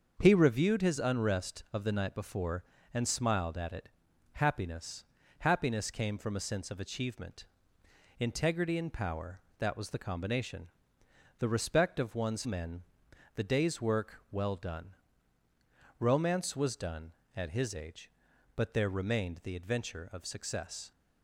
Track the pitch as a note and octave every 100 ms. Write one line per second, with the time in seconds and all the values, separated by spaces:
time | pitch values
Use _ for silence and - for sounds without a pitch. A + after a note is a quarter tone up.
0 | _ - F3+ G3+ D3+ A#2 F3+ A3 F#3 C#3+
1 | B2 B2+ A2 F#2 - - - G#2+ G#2 G#2
2 | G2 - G2 G#2 F2 F2 - - _ A#2+
3 | A#2+ - A#2+ G#2 E2+ E2+ E2+ E2+ - _
4 | _ _ _ - D3 - F2+ E2 - -
5 | - _ _ _ D3+ F3 C3 A2 - -
6 | A2 G#2 A2+ G2+ - G#2 - F#2 G2 -
7 | B2 - E2+ - - _ _ _ - -
8 | - - A#2 - D#3 E3+ E3+ E3+ E3 -
9 | F#2+ D#2+ E2+ F#2+ _ _ G#2+ - G#2 B2
10 | - F2+ F#2+ B2 A#2 F#2 E2+ _ _ _
11 | _ - - _ A#2+ A2+ - D#3 F3 -
12 | A#2 A2+ A2+ A2 B2+ F2+ E2+ F2 - _
13 | _ - - - G#2 C3 E3 - A2+ A2
14 | G#2 - _ G2+ G2+ F#2+ F#2 E2 F2+ -
15 | _ _ _ _ _ _ _ _ - _
16 | A#2 C#3+ E3+ F3+ - C3+ C#3 - F2+ D#2+
17 | D#2+ - _ - E2+ G2+ B2+ F#2+ D#2+ -
18 | - _ _ _ _ - A#2 A2+ G2+ F#2+
19 | F#2+ A#2 F2+ E2+ - F2+ F2 A#2+ - -
20 | E2+ F2+ - - - G2 E2 - - _
21 | _ _